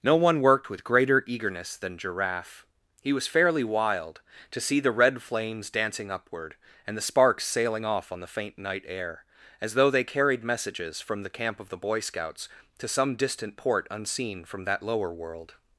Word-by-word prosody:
No 150 +4 +7
one 165 -2 +5
worked 135 0 +6
with - - -9
greater 130 +2 +5
eagerness 100 -7 -5
than 90 -2 -8
Giraffe. 90 0 -4 0.4
He 140 - 0
was 135 -1 0
fairly 165 -4 +5
wild 110 -1 -1 0.3
to - - -6
see 140 - +2
the 140 - +3
red 120 +2 +5
flames 110 -3 -5
dancing 110 -2 -2
upward, 80 -4 -9 0.3
and 105 +1 -5
the 110 - -2
sparks 130 +2 +5
sailing 110 -1 0
off 110 - -2
on 90 - -8
the 90 - -12
faint 105 +2 -7
night 95 -1 -6
air, 90 -3 -8 0.3
as 110 +2 -5
though 135 +2 +7
they 130 -2 +4
carried 140 -3 +2
messages 115 -9 -4
from 105 -2 -6
the 100 - -8
camp 115 -1 -4
of 95 - -15
the - - -9
Boy 110 +2 -2
Scouts 80 -6 -6 0.3
to - - -8
some 135 -2 +1
distant 110 -6 -3
port - - 0
unseen 105 -4 -5
from 95 0 -11
that 100 +1 -1
lower 110 -5 -2
world. 80 -1 -12
110 Hz, 190 wpm, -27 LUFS, 95-130 Hz, 0.4 s, No